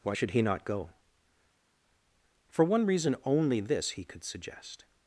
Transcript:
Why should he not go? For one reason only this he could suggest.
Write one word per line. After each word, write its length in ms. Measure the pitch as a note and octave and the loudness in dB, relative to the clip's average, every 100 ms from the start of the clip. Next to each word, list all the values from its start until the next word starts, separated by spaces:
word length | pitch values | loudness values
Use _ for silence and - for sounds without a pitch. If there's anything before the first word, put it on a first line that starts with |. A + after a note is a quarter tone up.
Why 120 | G2+ | -4
should 180 | G2+ A2+ | -2 0
he 100 | A#2 | 2
not 260 | A2 F#2+ | 2 0
go? 240 | - G2+ E2 - _ _ _ _ _ _ _ _ _ _ _ _ _ _ _ | -2 -6 -6 -16 _ _ _ _ _ _ _ _ _ _ _ _ _ _ _
For 140 | - | 2
one 220 | E3 A3 G#3 | 4 4 4
reason 300 | F#3 D#3 B2+ | 2 2 0
only 360 | C3 D3 D3+ A#2 | 2 2 4 0
this 300 | G2+ C#3+ - | 0 -2 -2
he 140 | - | -8
could 180 | E2+ E2 | -12 -14
suggest. 640 | - F2+ - - - - _ _ | -12 -12 -14 -16 -20 -20 _ _